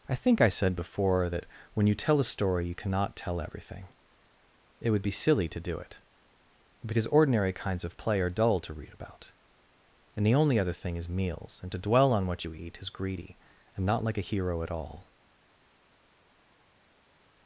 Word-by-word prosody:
I 130 - 0
think 240 - +3
I - - +8
said 95 0 +3
before 90 +1 0
that 85 0 -5 0.3
when 105 -1 +3
you 105 - +4
tell 150 +8 +3
a - - +4
story 95 -7 +1
you 85 - -6
cannot 100 +1 -2
tell 85 -1 -4
everything. 95 +4 -11 0.9
It 115 - -1
would 105 -3 +1
be 100 - -1
silly 105 - +4
to - - -7
do - - -5
it. - - -14 0.8
Because 110 0 0
ordinary 120 -11 +4
kinds 95 -1 -4
of 85 0 -8
play 105 -3 0
are 90 0 0
dull 110 +1 +3
to 80 - -10
read 75 -2 -15
about; - - -16 0.8
and 105 - -1
the 110 - +5
only 145 -3 +4
other 95 -4 0
thing 85 0 -7
is 85 0 -6
meals, 90 -1 -5
and 90 - -10
to - - -3
dwell 125 +8 +5
on 105 -5 +2
what 90 -2 -4
you 80 - -8
eat 85 +2 -13
is 95 - -6
greedy 95 -2 -8 0.4
and 95 - -3
not 105 +3 +1
like 110 -1 -2
a 95 -4 -4
hero 90 -5 -2
at 80 - -7
all. 75 -2 -9
95 Hz, 190 wpm, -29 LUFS, 85-110 Hz, 0.9 s, I